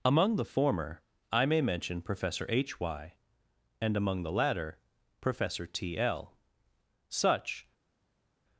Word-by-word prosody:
Among 165 - +6
the - - 0
former 85 - 0 0.3
I 115 +3 +5
may 160 +3 +4
mention 90 - -1
Professor 95 -1 -3
H 130 +4 0
y; 80 0 -5 0.7
and 110 -2 +2
among 95 -3 0
the 80 - -4
latter 80 -2 0 0.4
Professor 85 - -1
T 90 -1 -4
l. - - -1 0.7
Such - - +1
95 Hz, 120 wpm, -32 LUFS, 85-125 Hz, 0.7 s, Among